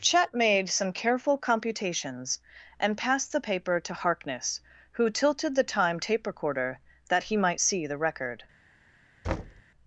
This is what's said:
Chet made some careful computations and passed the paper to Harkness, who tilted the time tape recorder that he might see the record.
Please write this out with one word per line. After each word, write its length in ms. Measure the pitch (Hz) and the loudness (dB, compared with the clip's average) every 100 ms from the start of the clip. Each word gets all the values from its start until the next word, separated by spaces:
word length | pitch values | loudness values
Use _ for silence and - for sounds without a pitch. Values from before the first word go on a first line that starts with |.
Chet 300 | - 349 349 | 4 2 2
made 340 | 240 226 196 190 | 2 4 4 2
some 240 | - 190 | -2 -2
careful 440 | 180 226 247 294 277 | 0 0 2 2 0
computations 1000 | - 226 233 220 190 170 143 123 127 - _ - - - | 2 0 0 -4 -4 -4 -6 -10 -6 -8 _ -20 -20 -2
and 180 | 208 214 | 0 0
passed 340 | 247 269 - | 0 0 0
the 100 | 294 | -4
paper 380 | 226 185 180 175 | -2 -2 0 -2
to 140 | - | -2
Harkness, 640 | 175 180 165 151 123 - - _ - - | -2 0 0 -4 -6 -6 -8 _ -20 -12
who 180 | - 233 | 0 0
tilted 420 | 220 285 285 311 | 4 2 2 0
the 100 | 269 | 0
time 360 | - 208 175 170 | 0 2 2 0
tape 260 | - 220 | -2 -2
recorder 540 | 214 - 151 135 127 131 - _ _ | -2 -4 -4 -2 -4 -6 -16 _ _
that 160 | 180 | 0
he 120 | - 214 | 2 2
might 240 | 185 170 | 2 2
see 260 | - 190 147 | 0 0 -4
the 120 | 143 | -2
record. 440 | 160 - 127 120 - _ _ _ _ _ _ _ - - - - _ _ | -2 -2 -8 -8 -16 _ _ _ _ _ _ _ -6 -6 -8 -20 _ _